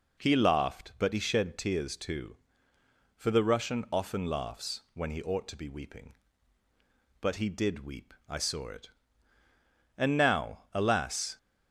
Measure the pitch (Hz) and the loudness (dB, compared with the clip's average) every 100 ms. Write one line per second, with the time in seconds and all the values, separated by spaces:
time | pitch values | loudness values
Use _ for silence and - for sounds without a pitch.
0 | _ _ 139 139 101 78 67 - - - | _ _ 2 6 6 6 2 -4 -20 -2
1 | 95 104 - 113 90 - 104 87 71 - | 0 0 0 0 0 -4 -2 -2 -2 -8
2 | - 78 57 - _ _ _ _ _ _ | -8 -8 -8 -16 _ _ _ _ _ _
3 | _ _ 117 113 107 117 - 120 - 95 | _ _ 4 4 4 2 0 -4 -2 -4
4 | 95 101 87 76 58 - - - _ - | -2 -4 -2 -2 -4 -8 -10 -10 _ -8
5 | 80 78 80 95 - 73 76 69 69 - | -6 -6 -4 -4 -6 -12 -10 -10 -12 -16
6 | - _ _ _ _ _ _ _ _ _ | -20 _ _ _ _ _ _ _ _ _
7 | _ _ 98 92 107 85 104 76 69 64 | _ _ -2 0 -2 2 0 0 -10 -12
8 | _ - _ 73 - 80 62 50 - _ | _ -20 _ -4 -4 -4 -8 -12 -18 _
9 | _ _ _ _ _ _ _ _ _ - | _ _ _ _ _ _ _ _ _ -2
10 | 131 147 143 90 57 - _ 98 107 107 | 2 4 4 4 -2 -12 _ 0 2 2
11 | 64 - - - _ _ _ | 0 -6 -8 -10 _ _ _